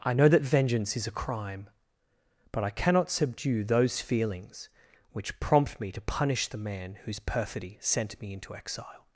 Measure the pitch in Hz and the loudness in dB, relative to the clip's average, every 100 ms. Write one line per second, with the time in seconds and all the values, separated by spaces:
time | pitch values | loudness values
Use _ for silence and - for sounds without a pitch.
0 | - 123 151 151 135 143 131 117 104 117 | 0 6 8 6 4 2 4 0 0 -4
1 | 107 - - 113 101 98 101 _ _ _ | -6 -6 -6 -6 -6 -10 -14 _ _ _
2 | _ _ _ _ _ 113 101 - 175 180 | _ _ _ _ _ -2 -2 0 4 4
3 | 175 - 139 117 139 113 104 117 123 - | 2 0 -2 0 -2 0 2 4 4 2
4 | - 120 110 90 104 - - _ _ _ | -2 0 0 -4 -10 -18 -18 _ _ _
5 | _ - - - - 147 143 - 101 98 | _ -8 -8 -6 4 4 4 -4 -6 -4
6 | - - 143 127 - 110 107 98 92 101 | -4 0 0 0 -4 -6 -6 -6 -8 -10
7 | - 110 - 117 107 - 90 104 - 131 | -10 -6 -4 -2 -4 -8 -10 -8 -2 -2
8 | 104 - 104 95 - - - - - - | -2 -8 -10 -10 -12 -12 -10 -10 -12 -18
9 | _ | _